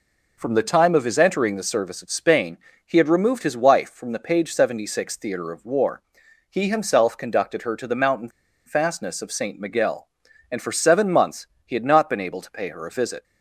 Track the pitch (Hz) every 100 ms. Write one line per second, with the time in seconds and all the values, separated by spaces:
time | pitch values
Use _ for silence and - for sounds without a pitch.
0 | _ _ _ _ 117 110 110 170 175 165
1 | 120 110 180 - 113 98 90 113 92 92
2 | - - - 156 87 85 _ _ _ 165
3 | 151 175 214 262 156 123 131 113 - -
4 | 123 113 - 170 160 - 127 117 104 -
5 | 95 - 110 92 82 82 113 135 107 -
6 | _ _ _ _ _ 185 196 220 - 131
7 | 117 - 123 107 98 107 120 110 123 120
8 | 135 123 120 _ _ _ _ 151 165 165
9 | 98 - 107 - 107 71 101 117 104 76
10 | _ _ _ _ _ 120 - - 165 175
11 | 202 165 90 - - _ _ 117 123 156
12 | 151 110 92 92 - - 92 80 82 127
13 | 117 - _ _